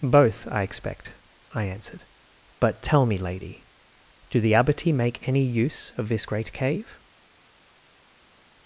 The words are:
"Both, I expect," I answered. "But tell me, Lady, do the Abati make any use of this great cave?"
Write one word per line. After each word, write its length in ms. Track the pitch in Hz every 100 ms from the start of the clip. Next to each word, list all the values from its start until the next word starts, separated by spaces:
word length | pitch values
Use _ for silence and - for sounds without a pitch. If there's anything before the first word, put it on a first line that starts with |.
"Both, 440 | 131 143 123 104 -
I 140 | 107
expect," 520 | 95 - - - - - _ _ _
I 120 | 117
answered. 400 | 101 95 - 87 - _ _ _ _ _
"But 220 | 117 -
tell 240 | - 147
me, 140 | 120 98
Lady, 480 | 90 92 90 - - _ _ _ - _ -
do 100 | 123
the 140 | 110
Abati 360 | 107 139 147 170
make 360 | 139 120 - -
any 160 | 135
use 500 | 131 117 131 - -
of 140 | - 110
this 160 | 113
great 300 | - 107 110
cave?" 480 | - 131 185 226 - - - _ _ - _ _ _ _ _ _ _ - - _ _